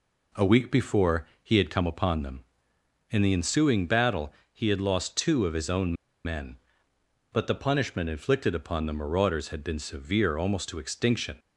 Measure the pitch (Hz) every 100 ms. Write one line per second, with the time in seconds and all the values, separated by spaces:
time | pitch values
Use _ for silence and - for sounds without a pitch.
0 | _ _ _ - 95 120 120 131 - 107
1 | 90 82 - _ - 110 90 - 87 -
2 | 92 82 69 65 - _ _ _ _ _
3 | _ 110 98 92 82 151 156 107 87 113
4 | 123 92 73 _ _ - 110 98 98 92
5 | - - - 147 90 80 78 92 92 82
6 | _ _ 87 80 67 62 _ _ _ _
7 | _ _ _ 110 - - 135 143 120 -
8 | 85 80 - 135 107 85 - 82 78 76
9 | 73 87 98 80 - 80 73 78 - 73
10 | 67 104 95 76 95 98 - 82 76 -
11 | 120 120 - 78 _